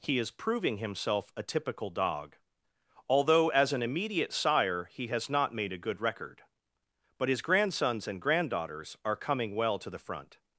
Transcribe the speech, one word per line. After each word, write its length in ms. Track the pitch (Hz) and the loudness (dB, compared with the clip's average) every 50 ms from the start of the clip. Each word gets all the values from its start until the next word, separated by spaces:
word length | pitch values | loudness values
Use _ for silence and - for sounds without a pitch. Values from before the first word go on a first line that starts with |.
He 160 | - - 139 | 0 0 0
is 140 | 123 113 - | 0 0 -2
proving 460 | - - - 220 233 240 185 139 110 | -6 -6 -2 -2 -2 0 0 -2 -2
himself 540 | 101 110 104 98 - - 117 107 104 - - _ | -2 -4 -6 -6 -4 -2 0 0 0 -2 -4 _
a 60 | - | -10
typical 480 | 107 - - 160 - 127 113 - 113 98 | -10 -4 -4 -4 -4 -4 -6 -6 -8 -6
dog, 480 | 87 101 95 90 80 73 78 73 - _ _ _ _ _ _ _ _ _ _ _ _ - _ - | -2 -2 0 0 -2 -4 -10 -12 -18 _ _ _ _ _ _ _ _ _ _ _ _ -20 _ 2
although 400 | 131 139 139 147 160 165 160 156 | 4 4 6 6 6 6 6 6
as 240 | - 139 143 127 139 | 6 4 4 4 2
an 80 | 127 | 0
immediate 500 | 117 117 135 170 208 220 214 170 139 - | 0 0 0 -2 -4 -2 -2 -2 -2 -2
sire 540 | - - - 156 151 143 110 95 90 90 87 | -2 0 0 2 4 4 2 2 0 -2 -4
he 220 | - - - 127 | -8 -8 -8 -4
has 200 | 113 123 117 - | -2 -2 -4 -2
not 260 | - 143 143 139 123 120 | 0 0 2 2 0 0
made 200 | 110 104 95 92 | -4 -4 -4 -6
a 40 | |
good 220 | 87 87 113 101 - | -4 -4 -4 -4 0
record; 440 | 110 113 107 - 82 - - - - _ _ _ _ _ _ _ _ _ _ _ _ _ _ | -2 -2 -2 -4 -12 -14 -14 -20 -20 _ _ _ _ _ _ _ _ _ _ _ _ _ _
but 100 | _ 131 | _ 0
his 140 | 127 131 117 | 0 0 0
grandsons 680 | - - 180 196 214 196 - - 151 127 117 110 - | 2 2 2 4 4 2 0 0 0 0 0 -2 -4
and 140 | 113 98 92 | -6 -8 -2
granddaughters 760 | - 139 156 170 175 123 107 87 82 78 76 78 78 - - _ _ | 0 2 2 2 2 0 -2 -2 -2 -4 -8 -12 -12 -14 -16 _ _
are 140 | 107 107 | -2 -2
coming 380 | - - - 143 127 117 104 101 | -2 0 -2 0 0 0 -2 -2
well 220 | 107 113 113 101 | 0 0 0 0
to 120 | 95 - 104 | -2 -4 -8
the 80 | 87 | -10
front. 400 | 82 - - 92 76 65 _ - _ _ _ _ | -10 -8 -8 -10 -10 -10 _ -20 _ _ _ _